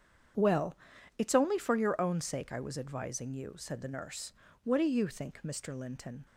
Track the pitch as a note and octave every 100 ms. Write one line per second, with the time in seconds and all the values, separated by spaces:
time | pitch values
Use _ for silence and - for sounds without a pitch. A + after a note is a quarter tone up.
0 | _ _ _ A3+ G#3 E3 E3+ - - -
1 | - - A3 B3+ D4+ G4+ - A3+ A3 -
2 | F3+ F3 - C3+ C3 B2+ C3+ C3+ C3+ C3+
3 | A#2+ - B2 C3+ G2 - - A#2+ C3 C3+
4 | - - - - - - A#3 C4 E4 A#3+
5 | F#3+ - C#3 - D#3 C#3 - C3 B2+ B2+
6 | C3+ B2 C#3+